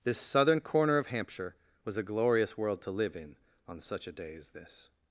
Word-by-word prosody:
This 120 -2 -1
southern 155 +3 +4
corner 155 -1 +3
of 140 -4 0
Hampshire 95 -6 -6 0.3
was 110 -1 -7
a 110 - -1
glorious 110 +1 +1
world 105 -4 -2
to 95 - -7
live 105 +2 -2
in 75 -2 -14 0.3
on - - -13
such - - -8
a - - -9
day 80 0 -12
as 75 -3 -18
this. - - -16
110 Hz, 210 wpm, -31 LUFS, 95-120 Hz, 0.3 s, southern